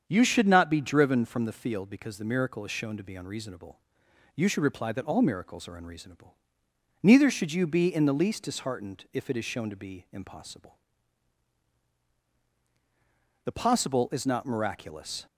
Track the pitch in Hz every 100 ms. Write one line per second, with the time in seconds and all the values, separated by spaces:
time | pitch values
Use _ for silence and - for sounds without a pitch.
0 | _ 185 247 - 196 185 156 156 123 143
1 | 139 127 113 123 110 - 127 104 98 101
2 | 113 98 107 131 127 - 104 - 113 104
3 | 98 92 90 107 107 90 87 - _ _
4 | _ _ _ - 196 - 143 - 113 113
5 | 120 175 226 92 - 90 - 87 85 85
6 | 92 85 - _ _ _ _ _ _ _
7 | 180 262 285 - 160 170 170 170 175 165
8 | 147 139 196 214 - - 131 123 101 95
9 | - 131 - 120 - 127 110 98 98 95
10 | _ 101 92 80 - - - _ _ _
11 | _ _ _ _ _ _ _ _ _ _
12 | _ _ _ _ _ _ _ _ _ _
13 | _ _ _ _ - - 226 247 - 131
14 | 120 135 131 120 135 113 107 92 - 78
15 | - - -